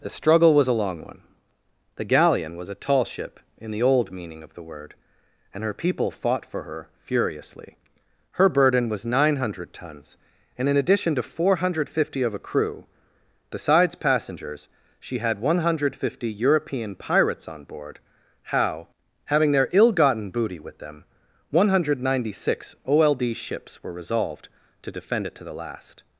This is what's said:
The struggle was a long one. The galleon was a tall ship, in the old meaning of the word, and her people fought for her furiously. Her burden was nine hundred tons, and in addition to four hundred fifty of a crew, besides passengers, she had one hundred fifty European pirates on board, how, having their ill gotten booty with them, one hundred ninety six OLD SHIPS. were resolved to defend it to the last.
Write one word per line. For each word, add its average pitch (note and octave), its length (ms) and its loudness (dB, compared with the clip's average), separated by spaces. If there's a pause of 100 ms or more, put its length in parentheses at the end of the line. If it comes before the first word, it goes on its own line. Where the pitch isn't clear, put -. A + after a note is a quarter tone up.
The G2+ 80 -8
struggle D#3+ 460 6
was C#3 120 6
a B2+ 60 2
long F#2+ 320 -2
one. D#2+ 140 -16 (760)
The A2+ 100 -6
galleon G#2+ 520 2
was F2+ 120 -8
a G2+ 60 -8
tall C3+ 300 2
ship, - 340 -10 (200)
in A2+ 100 -10
the G#2+ 140 -2
old B2+ 280 2
meaning E2+ 300 -10
of D#2 140 -18
the E2+ 80 -12
word, D2+ 320 -14 (580)
and G2+ 100 -6
her G#2+ 120 -4
people E3 340 -2
fought A#2+ 340 -2
for F#2 200 -8
her D#2+ 260 -12 (160)
furiously. D#2+ 720 -4 (540)
Her F#3+ 180 4
burden B2+ 400 4
was G#2+ 160 -4
nine C#3 300 2
hundred G#2 380 -4
tons, D2+ 440 -16 (400)
and B2+ 100 -2
in C#3+ 80 2
addition D#3+ 400 2
to C3 80 0
four F3+ 340 0
hundred D#3+ 300 -2
fifty C#3 360 -2
of A2+ 100 0
a G2+ 60 -6
crew, E2+ 460 -2 (680)
besides E3+ 420 2
passengers, F2+ 760 -4 (300)
she B2 200 -6
had A2 200 -2
one D3+ 200 0
hundred D#3 360 0
fifty A#2 380 -4
European A#2 640 -2
pirates D#3 500 0
on D2+ 200 -12
board, D2 340 -12 (440)
how, F2+ 440 -2 (380)
having D3+ 260 2
their C3+ 220 4
ill A3 180 6
gotten A#2+ 380 2
booty F2+ 300 -2
with D#2 200 -14
them, D2+ 280 -14 (440)
one F#3+ 200 4
hundred D3 300 2
ninety B2+ 500 0
six - 260 -6 (100)
OLD C#3 500 4
SHIPS. - 460 -8
were F#2 120 -8
resolved F2 540 -4 (360)
to G2+ 80 -8
defend G2+ 340 -4
it F2+ 120 -6
to F2 100 -12
the D#2+ 80 -8
last. D#2 500 -12 (160)